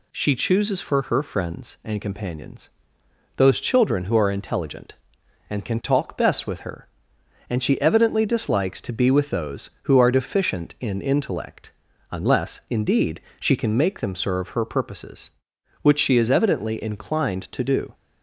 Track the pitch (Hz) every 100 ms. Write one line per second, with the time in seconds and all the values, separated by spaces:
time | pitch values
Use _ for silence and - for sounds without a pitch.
0 | _ - - 131 - 190 208 190 - 139
1 | - 123 - 104 85 - - - - 104
2 | 104 98 98 80 52 - - _ _ _
3 | _ _ _ - 135 123 - 254 180 101
4 | 92 113 101 98 - 107 80 - - -
5 | _ _ _ _ _ 104 - 113 - 135
6 | - - 226 - - 90 92 - - _
7 | _ _ _ _ _ 120 - 139 156 220
8 | 226 220 214 233 - 107 95 - - 117
9 | 127 139 139 92 76 71 - _ - 135
10 | 123 131 - 196 185 90 85 - 113 98
11 | - 147 - 87 - - - _ _ _
12 | _ 85 98 113 85 - _ 113 107 233
13 | 101 80 - _ - 135 110 110 175 -
14 | 104 90 - 92 90 117 113 135 123 101
15 | - - - _ _ _ _ _ 147 147
16 | - 123 113 143 214 160 107 113 107 104
17 | - 156 131 92 - - 123 127 - -
18 | _ _